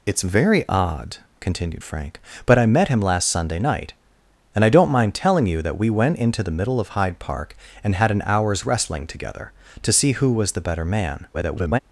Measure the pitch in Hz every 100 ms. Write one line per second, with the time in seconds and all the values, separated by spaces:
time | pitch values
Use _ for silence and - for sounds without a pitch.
0 | - - 92 101 185 208 - 95 90 76
1 | - - _ _ - 90 85 80 - 78
2 | 73 - - - - 123 113 131 196 120
3 | 98 90 - 90 80 82 135 98 - -
4 | _ _ _ _ _ 101 110 147 160 127
5 | 107 - - 95 104 80 80 78 113 107
6 | 127 175 117 113 90 80 107 127 101 101
7 | 95 87 - 135 - - - - 104 92
8 | 113 101 - 104 107 101 - 120 - 78
9 | 69 - 53 - - - - - - -
10 | 143 123 135 113 101 - 80 82 82 107
11 | 85 69 90 - 85 98 85 123 _